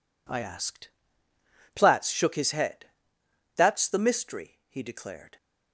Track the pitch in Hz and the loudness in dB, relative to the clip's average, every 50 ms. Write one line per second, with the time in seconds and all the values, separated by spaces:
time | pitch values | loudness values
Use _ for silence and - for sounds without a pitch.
0 | _ _ _ _ _ - 131 123 117 95 92 95 - - _ - - - _ _ | _ _ _ _ _ -8 -8 -6 -6 -8 -8 -8 -10 -10 _ -14 -20 -20 _ _
1 | _ _ _ _ _ _ _ _ _ _ _ _ - _ _ - 202 185 135 - | _ _ _ _ _ _ _ _ _ _ _ _ -20 _ _ 6 6 6 6 6
2 | - - - - 175 156 - 156 139 - - 151 139 95 - _ - _ _ _ | 0 -6 -2 0 0 0 0 -2 -4 -4 -2 -2 -4 -4 -6 _ -20 _ _ _
3 | _ _ _ _ _ _ _ _ _ _ _ - 165 196 208 - - - - 190 | _ _ _ _ _ _ _ _ _ _ _ 4 4 4 4 2 -4 -2 0 2
4 | 208 240 240 - - - - 98 80 - _ _ _ _ _ 135 117 120 110 - | 2 2 0 0 -6 -8 -10 -10 -10 -14 _ _ _ _ _ -10 -10 -10 -12 -12
5 | - 104 90 76 - - - _ _ _ _ _ _ _ | -12 -14 -14 -14 -18 -20 -20 _ _ _ _ _ _ _